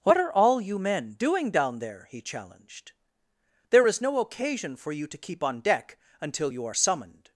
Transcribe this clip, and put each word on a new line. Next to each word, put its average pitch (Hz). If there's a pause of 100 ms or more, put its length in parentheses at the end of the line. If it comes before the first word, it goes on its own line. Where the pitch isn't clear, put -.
"What 339
are 349
all 240
you 202
men 185
doing 294
down 135
there?" 107
he 120
challenged. 95 (760)
"There 247
is 214
no 269
occasion 226
for 151
you 151
to 147
keep 170
on 127
deck 156 (240)
until 147
you 123
are 107
summoned." 117 (120)